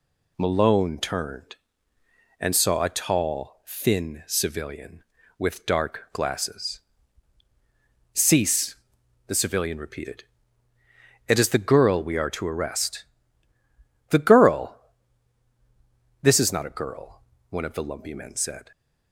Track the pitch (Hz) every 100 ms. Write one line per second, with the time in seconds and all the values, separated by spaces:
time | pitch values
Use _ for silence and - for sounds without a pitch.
0 | _ _ _ - 92 92 107 104 92 78
1 | - 95 73 65 _ - _ _ _ _
2 | _ _ _ _ 92 90 - 82 85 -
3 | - 92 80 71 67 _ - - 120 98
4 | 82 76 - - 87 80 73 69 64 82
5 | _ _ _ _ 92 - - 85 78 -
6 | - - 73 67 - - - - _ _
7 | _ _ _ _ _ _ _ _ _ _
8 | _ - - 151 101 - - - _ _
9 | _ _ - 98 - 98 82 78 76 -
10 | 76 - - _ _ _ _ _ _ _
11 | - _ - 117 110 120 98 139 120 90
12 | 78 80 76 - 90 80 80 - - -
13 | - _ _ _ _ _ _ _ - _
14 | _ 156 147 233 160 69 64 - _ _
15 | _ _ _ _ _ _ _ _ _ _
16 | _ _ 139 135 120 87 73 - 67 -
17 | - - _ _ _ 87 78 - 73 71
18 | 78 69 64 - - - - _ _ _
19 | _